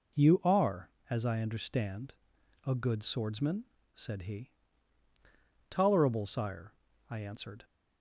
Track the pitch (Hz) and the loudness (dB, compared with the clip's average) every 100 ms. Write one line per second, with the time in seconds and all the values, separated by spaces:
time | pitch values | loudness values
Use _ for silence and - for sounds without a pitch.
0 | _ - 147 185 175 202 127 92 - _ | _ 4 6 6 4 4 2 -2 -14 _
1 | _ 120 120 113 110 110 - 131 104 95 | _ -2 0 -2 -2 -4 -4 -2 -2 -6
2 | 135 _ _ _ _ _ 139 127 120 110 | -12 _ _ _ _ _ -4 -2 -2 -2
3 | - 127 110 110 143 196 - _ _ - | -4 -4 -4 -2 -2 -2 -8 _ _ -12
4 | - 101 92 101 123 _ _ _ _ _ | -8 -8 -8 -10 -12 _ _ _ _ _
5 | _ _ _ _ _ _ _ - 196 196 | _ _ _ _ _ _ _ 2 4 6
6 | 143 113 104 - 104 92 95 _ _ _ | 4 2 -4 -4 -4 -6 -16 _ _ _
7 | _ 113 104 107 - 104 - _ _ _ | _ -8 -8 -10 -12 -14 -20 _ _ _